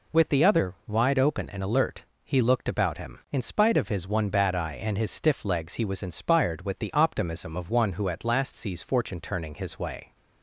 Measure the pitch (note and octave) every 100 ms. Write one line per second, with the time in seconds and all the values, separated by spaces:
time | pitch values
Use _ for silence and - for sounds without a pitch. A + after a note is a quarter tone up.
0 | _ D#3+ D#3+ C#3 F3 F#3+ F#2 - - G#2+
1 | B2+ C3 C#3 - D2 F#2+ G2 B2 G2+ -
2 | _ _ _ C3+ A#2 B2+ - G2+ F#2 D2+
3 | D2+ - _ C3+ - - A3 F3+ G#2+ G2+
4 | F2+ G#2 G#2 G2 G2 F2+ D#2+ B1+ G#2+ G2+
5 | A2 - D#3 - G2+ F2 D#2+ - G#2 F#2+
6 | F#2 - - E3 G2 E2 F2+ F#2+ G#2+ D3
7 | D#3+ - F2 E2 E2 E2 F2 A#2+ G#2+ F2
8 | G2 E2 A#2 B2 C3+ - G#2 F2 - B2+
9 | - F2 - F#2+ D#2+ D2+ F#2 - E2 C2
10 | - _ _ _